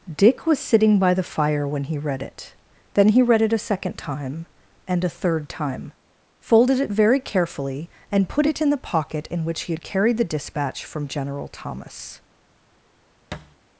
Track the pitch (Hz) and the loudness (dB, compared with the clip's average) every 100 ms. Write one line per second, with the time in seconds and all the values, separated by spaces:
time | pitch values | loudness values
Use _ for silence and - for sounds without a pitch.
0 | - 151 208 269 320 302 - 214 214 208 | -12 4 4 4 0 0 2 4 4 4
1 | 185 180 180 - 151 147 143 143 139 151 | 4 2 -2 -2 0 0 -2 -4 -4 -4
2 | 151 135 - - - - _ _ _ - | -4 -6 -8 -12 -20 -20 _ _ _ 4
3 | 202 220 247 226 220 220 - 196 180 - | 6 6 6 4 4 0 -2 -4 -4 -8
4 | - 139 135 156 165 _ _ _ - 180 | -8 -6 -6 -8 -10 _ _ _ -4 -2
5 | 175 - 180 160 147 - 147 131 143 _ | -2 -2 -2 -2 -4 -6 -6 -6 -10 _
6 | _ _ _ _ - 226 247 262 - 202 | _ _ _ _ 2 4 6 2 0 2
7 | 214 262 - 190 170 - 139 135 165 - | 4 2 0 -2 -2 -4 -6 -6 -10 -16
8 | _ 202 190 - 294 285 302 285 - 165 | _ 0 2 2 0 2 0 0 0 -2
9 | 151 151 - 175 160 165 - 160 - 190 | -2 -6 -4 -4 -4 -6 -6 -6 -4 0
10 | 214 226 202 147 - 156 143 - - 151 | 0 0 -2 -2 -6 -6 -6 -6 -10 -8
11 | 147 147 139 143 143 - 143 131 - - | -6 -6 -6 -6 -10 -12 -12 -12 -12 -16
12 | - - _ _ _ _ _ _ _ _ | -16 -18 _ _ _ _ _ _ _ _
13 | _ _ _ - - _ _ | _ _ _ -16 -16 _ _